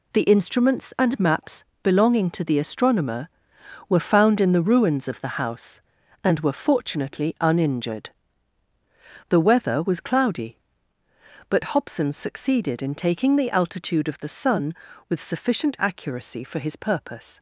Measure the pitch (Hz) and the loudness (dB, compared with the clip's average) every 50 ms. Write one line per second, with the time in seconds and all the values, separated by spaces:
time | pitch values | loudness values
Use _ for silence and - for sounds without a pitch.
0 | _ _ - 220 - - 208 208 175 - - 247 240 262 269 - - - - - | _ _ 0 2 4 6 4 4 4 0 0 2 2 2 2 0 -6 -10 -2 0
1 | 262 240 254 - 185 170 156 - _ - - - _ _ _ _ _ - 180 190 | 0 0 2 2 2 2 2 0 _ -14 -18 -18 _ _ _ _ _ 2 4 4
2 | 214 240 240 226 190 170 - - 170 - 151 143 147 - - - 247 262 247 202 | 4 4 4 2 0 -2 -2 -4 -2 0 0 0 0 -2 -2 0 2 2 2 2
3 | 147 127 113 117 143 - _ _ _ _ _ _ - - - - - _ - 170 | 0 -2 -4 -6 -8 -10 _ _ _ _ _ _ -20 -20 -20 -20 -2 _ 0 0
4 | - - - 202 214 220 214 202 202 185 180 175 165 196 240 254 233 175 147 135 | 2 4 4 6 6 6 4 4 4 4 4 2 4 4 4 4 4 2 0 -2
5 | - - 120 - - 123 - - 127 117 117 - - - - - _ _ _ _ | -4 -6 -8 -6 -8 -8 -6 -4 -4 -4 -6 -8 -14 -18 -20 -20 _ _ _ _
6 | _ _ _ _ - 147 165 151 156 - - - - - 285 - - - - 156 | _ _ _ _ 0 0 0 2 0 -2 -2 0 0 0 0 0 0 -4 -4 -4
7 | 139 135 - - 151 160 - _ 165 160 165 170 165 147 131 120 110 117 110 107 | -4 -4 -4 -4 -4 -4 -2 _ 0 2 2 2 2 2 0 -2 -2 -4 -6 -6
8 | - - _ _ _ _ _ _ _ _ _ _ _ _ _ _ _ _ _ _ | -10 -14 _ _ _ _ _ _ _ _ _ _ _ _ _ _ _ _ _ _
9 | _ - - - _ _ 180 170 160 202 233 247 - 131 113 139 170 196 185 - | _ -20 -20 -20 _ _ 2 4 4 4 4 4 2 0 -2 0 0 -2 -2 -4
10 | _ - 247 262 269 233 175 - 113 113 - _ _ _ _ _ _ _ _ _ | _ -2 0 0 2 0 -2 -4 -10 -10 -12 _ _ _ _ _ _ _ _ _
11 | _ _ _ _ _ - - - - _ - - - - - - - - - - | _ _ _ _ _ -20 -20 -20 -6 _ -2 -2 -2 0 -2 -2 -2 -2 -4 -2
12 | 151 143 147 - - - _ - - - 262 247 185 147 120 - 139 135 143 - | -2 -2 -2 -4 -8 -10 _ -4 -2 0 0 0 0 -2 -4 -4 -4 -6 -4 -2
13 | - 175 175 - - 269 277 277 269 233 - 190 180 - - 180 - - 180 156 | -2 -2 0 0 2 2 2 2 0 0 0 0 0 0 -4 -8 -6 -2 -2 0
14 | 147 156 143 - 143 147 - - - 269 226 160 143 151 170 - - - - - | 0 -2 -6 -6 -10 -10 -10 -2 0 0 0 0 -2 -4 -6 -8 -16 -20 -20 -20
15 | _ _ 170 - - - 170 - - 247 233 - - 294 - - - 202 - - | _ _ -6 -6 -4 -8 -8 -4 -2 -2 -2 0 -2 -2 -2 -2 -4 -4 -4 -6
16 | - 147 127 123 - - - 117 127 - - 135 123 151 - _ - 220 196 151 | -8 -8 -8 -8 -10 -10 -12 -12 -12 -8 -8 -6 -6 -6 -8 _ -4 -2 -2 -2
17 | _ - 120 113 - - - - | _ -10 -14 -14 -14 -18 -18 -20